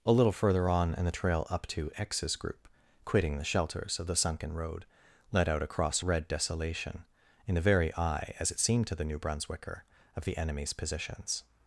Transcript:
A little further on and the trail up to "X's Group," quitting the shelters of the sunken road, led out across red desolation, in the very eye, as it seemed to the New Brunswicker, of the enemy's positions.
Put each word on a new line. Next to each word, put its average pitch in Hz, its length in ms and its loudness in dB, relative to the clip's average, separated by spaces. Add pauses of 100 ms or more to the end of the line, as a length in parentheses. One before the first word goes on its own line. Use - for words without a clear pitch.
A 117 60 6
little 117 200 8
further 92 380 4
on 87 260 4
and 87 120 0
the 85 60 2
trail 85 380 0
up 87 180 -4
to 76 300 -4
"X's - 380 -4
Group," - 320 -10 (360)
quitting 82 320 2
the 73 80 -4
shelters - 560 -2
of 92 60 -6
the 85 100 -2
sunken 82 380 -2
road, 82 320 -8 (440)
led 87 180 4
out 78 140 0
across 78 420 -2
red 85 260 0
desolation, 80 760 -4 (420)
in 92 100 2
the 82 40 4
very 87 360 6
eye, 80 420 -2
as - 120 -2
it - 100 -6
seemed 113 260 2
to - 80 -4
the 80 100 -4
New 76 140 -4
Brunswicker, - 640 -6 (320)
of - 100 -8
the - 140 -2
enemy's 73 340 -4
positions. - 720 -8 (240)